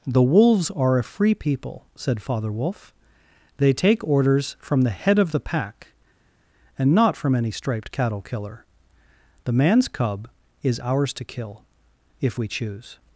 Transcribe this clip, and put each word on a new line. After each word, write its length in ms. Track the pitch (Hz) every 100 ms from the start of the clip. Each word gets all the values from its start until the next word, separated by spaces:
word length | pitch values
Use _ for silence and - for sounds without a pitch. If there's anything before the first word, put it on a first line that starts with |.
| -
"The 160 | 127
Wolves 480 | 127 175 233 214 160
are 260 | - 131 127
a 60 |
free 320 | 120 - 208
people," 500 | 214 151 135 123 92 _
said 300 | - - 113
Father 280 | - 117 110
Wolf. 400 | 107 147 208 - _ _ _ _ _ _ -
"They 140 | 139
take 320 | 135 190 220
orders 520 | 170 139 135 139 143 -
from 220 | - 135
the 80 | 127
Head 300 | 98 - 208
of 120 | 180
the 80 | 143
Pack, 520 | - 165 101 - - _ _ _ _ _ _ _ _ -
and 200 | 131 180
not 200 | 226 -
from 200 | 143 123
any 160 | 117
striped 400 | - - 113 -
cattle 300 | - 120 101
killer. 440 | - 113 104 110 _ _ _ _ _ _ _ _
The 80 | -
man's 360 | 120 151 233 247
cub 400 | - 117 101 113 _ _ _
is 160 | 135 123
ours 340 | 123 135 143
to 120 | - 117
kill 380 | - 107 101 _ _ _ _ _ _
if 180 | 131 -
we 100 | 110
choose." 520 | - 110 101 - - _